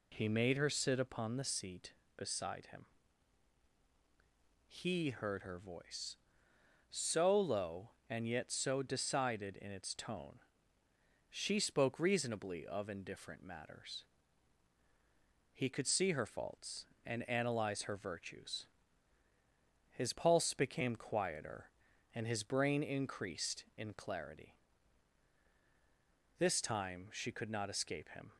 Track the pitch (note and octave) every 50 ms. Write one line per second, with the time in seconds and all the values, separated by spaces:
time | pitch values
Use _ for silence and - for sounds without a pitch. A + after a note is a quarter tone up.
0 | _ _ - - A2 G#2+ G#2+ A2+ A#2 B2+ C3+ C#3 D3 C#3+ - - - C#3+ C3 B2
1 | B2+ - - - A2+ A2 A#2+ C3+ C#3 - - - - F#2+ F2+ F2+ - - - _
2 | _ _ _ - G2+ - - - F#2 F#2 F#2+ F#2+ - - - F#2 - _ _ _
3 | _ _ _ _ _ _ _ _ _ _ _ _ _ _ _ _ _ _ _ _
4 | _ _ _ _ _ _ _ _ _ _ _ _ _ _ - - - F3+ F#3 F3
5 | E3 C#3+ A2+ - - G#2 G2 F#2+ - G2 F2+ F2+ G#2 F#2+ E2+ E2 - - - -
6 | - - - _ _ _ _ _ _ _ _ _ - - - _ _ _ - -
7 | - - - D#3+ E3+ F#3 G3 G#3 G3+ D#3 A2+ G2+ F#2 E2 E2 F2+ A2 - _ _
8 | _ _ A#2+ A2+ A#2 A2+ A#2 B2 - - - - - C#3 C3 C3+ C3+ - C3+ B2
9 | - - - C#3 C3 B2 A#2 G2+ G2+ G2 G2 G#2 - G2+ G2 F#2+ - - - -
10 | - - A2 E2+ C#2+ C#2+ - - - _ _ _ _ _ _ _ _ _ _ _
11 | _ _ _ _ _ _ - - - - G3+ G#3+ - - - D3 C#3 C3 - -
12 | D#3 F#3+ G3+ F3+ - A#2+ A2 F#2+ - G2 F2+ E2 C2+ G1+ - G2+ G2+ G#2 G2+ G2
13 | F#2+ F#2+ F#2+ - - - D#2+ - - F#2 F2 D#2+ D2 - - - - - - -
14 | - _ _ _ _ _ _ _ _ _ _ _ _ _ _ _ _ _ _ _
15 | _ _ _ _ _ _ _ _ _ _ _ - C#3 B2 - - C3 - - -
16 | F#3 G3 E3 C3+ A2 - - - A#1 - - _ - - - - - _ - _
17 | _ B2 A#2 A#2 - - A#2+ A#2+ A#2+ A#2+ A#2 A#2 G#2+ G#2+ G#2 - - - G#2 F#2+
18 | - G2 F2 - - - - - - - - - - - _ _ _ _ _ _
19 | _ _ _ _ _ _ _ _ _ _ _ _ _ _ _ _ _ _ - -
20 | C3 A#2 - - - E3 E3+ D#3+ - - - - D3 - - - B2 B2 A#2 -
21 | - - - G#2+ G2 F2+ D#2 D#2 - - - - - - _ _ _ _ _ _
22 | _ _ - A#2 A2+ A2+ A#2+ G#2+ G#2 _ C3+ C3 C#3 C#3+ C#3+ C#3+ D3+ G#2 C#3 C#3
23 | C3+ - - - A#2 F#2 D2+ - - - - - - - _ - A2 A2 G2+ -
24 | - - G2 E2+ D2+ C2+ D#2 - - - - _ _ _ _ _ _ _ _ _
25 | _ _ _ _ _ _ _ _ _ _ _ _ _ _ _ _ _ _ _ _
26 | _ _ _ _ _ _ _ - E3 F3+ - - - - A#2 G#2 F#2+ F#2 F2+ F2
27 | F#2 G#2+ - - - B2 - - A#2 G#2+ A2 G#2 G2+ G2 G2+ - - - F#2 D#2
28 | - - - E2+ D#2+ - -